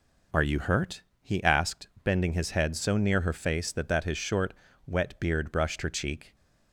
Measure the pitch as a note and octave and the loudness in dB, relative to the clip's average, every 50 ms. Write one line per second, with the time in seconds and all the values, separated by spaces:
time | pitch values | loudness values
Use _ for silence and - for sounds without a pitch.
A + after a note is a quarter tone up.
0 | _ _ _ _ _ _ - E2 D2 D2 D2 C#2+ - - F2 B2 F#3 - - - | _ _ _ _ _ _ 0 2 2 2 2 0 2 2 0 0 0 -4 -8 -16
1 | _ _ _ _ _ - G#2 F2 - E2+ D2+ D2 E2+ - - _ - _ _ - | _ _ _ _ _ -4 -4 2 4 4 4 4 2 -2 -6 _ -18 _ _ -4
2 | _ G#2+ F#2+ F2+ F2+ E2+ E2 F2+ E2 - - F2+ D#2 D#2+ D#2+ - - G#2 G2+ G#2+ | _ 0 2 2 2 2 0 0 -2 0 0 0 0 0 -2 -2 -2 0 2 2
3 | G#2 G2+ G2 F#2+ F2 F2+ D2+ - - E2+ D#2+ E2 F2 - - - D#2 - E2+ E2 | 2 2 2 2 2 0 -4 -2 -2 -2 -2 0 -2 -4 -6 -6 -2 0 0 0
4 | D#2+ F2+ D#2 - - - G#2+ G2 F#2 - - - _ _ _ _ _ - F2+ F2+ | 0 -2 -4 -4 -4 -2 -2 -2 -2 -2 -6 -16 _ _ _ _ _ -2 0 0
5 | F2 - - - - E2+ E2 D#2 D2+ - - E2 D#2+ D#2 - - - D#2+ - - | 0 -2 -4 -4 0 0 2 0 0 -2 0 0 0 0 -2 -4 -6 -4 -4 -4
6 | - C#2+ D2+ - - - _ _ _ _ _ _ _ _ | -4 -4 -6 -6 -12 -20 _ _ _ _ _ _ _ _